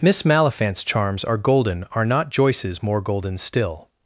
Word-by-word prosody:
Miss 195 +1 +5
Maliphant's 145 - +2
charms 100 -3 -1
are 115 -1 -1
golden 105 -6 0
are 115 0 -1
not 140 +5 0
Joyce's 125 -11 +1
more 105 0 -2
golden 100 -1 -5
still? 95 - -2
110 Hz, 165 wpm, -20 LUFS, 100-135 Hz, -, Miss